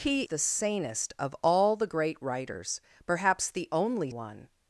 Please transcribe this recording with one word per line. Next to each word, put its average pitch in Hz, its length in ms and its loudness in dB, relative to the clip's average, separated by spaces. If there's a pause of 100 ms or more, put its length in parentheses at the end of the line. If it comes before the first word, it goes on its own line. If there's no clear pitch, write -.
He 277 220 0
the 156 160 -4
sanest 196 800 -2
of 139 240 -4
all 190 320 6
the 214 100 0
great 160 340 -2
writers; 127 640 -6 (240)
perhaps 185 460 2
the - 200 -6
only 180 420 0
one. 113 360 -12 (200)